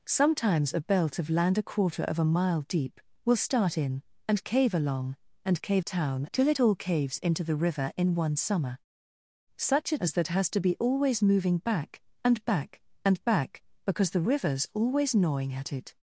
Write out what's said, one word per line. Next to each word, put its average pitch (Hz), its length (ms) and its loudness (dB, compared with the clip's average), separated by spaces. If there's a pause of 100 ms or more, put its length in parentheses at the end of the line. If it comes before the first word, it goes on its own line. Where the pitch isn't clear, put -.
Sometimes 220 680 2
a 190 80 -2
belt 175 380 0
of 156 100 -4
land 170 280 2
a 214 60 -2
quarter 175 400 -2
of - 140 -2
a 160 80 2
mile 170 420 2
deep 139 320 -4 (240)
will 240 120 2
start 214 420 0
in 135 240 -2 (260)
and 214 160 0
cave 254 300 0
along 135 420 -2 (300)
and 185 160 0
cave 196 240 0
town 143 520 -4
till 262 160 2
it 302 120 0
all 220 160 4
caves 151 440 -2
into 165 240 0
the 156 120 0
river 151 400 -2
in 180 180 0
one 160 220 0
summer. 143 420 -2 (760)
Such - 360 0
a 294 80 0
as 175 120 0
that 170 160 0
has 185 220 0
to 208 100 0
be 175 160 2
always 262 460 0
moving 185 360 2
back, 185 420 -4 (240)
and 240 200 2
back, 165 360 -2 (240)
and 196 200 2
back, 175 380 0 (220)
because 190 260 0
the 175 100 0
river's 165 540 -2
always 254 400 0
gnawing 143 380 0
at 135 200 -6
it. 131 220 -8 (220)